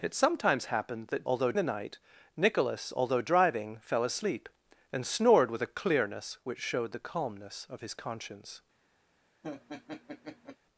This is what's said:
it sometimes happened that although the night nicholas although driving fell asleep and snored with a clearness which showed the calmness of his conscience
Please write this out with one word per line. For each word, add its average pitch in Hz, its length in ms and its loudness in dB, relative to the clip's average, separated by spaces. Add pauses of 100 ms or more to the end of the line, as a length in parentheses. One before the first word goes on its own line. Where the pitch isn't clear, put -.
it - 140 -4
sometimes 240 500 2
happened 110 440 -4
that - 160 -4
although 127 300 2
the 202 80 2
night 104 340 -4 (380)
nicholas 156 600 2
although 123 260 2
driving 120 580 2
fell 120 240 0
asleep 127 440 -2 (440)
and - 140 -4
snored 202 440 6
with 117 120 -4
a 117 40 0
clearness 107 800 0
which 120 160 -6
showed 117 320 -2
the 117 80 -8
calmness 104 680 -8
of 127 120 -12
his 117 140 -10
conscience - 680 -10 (2250)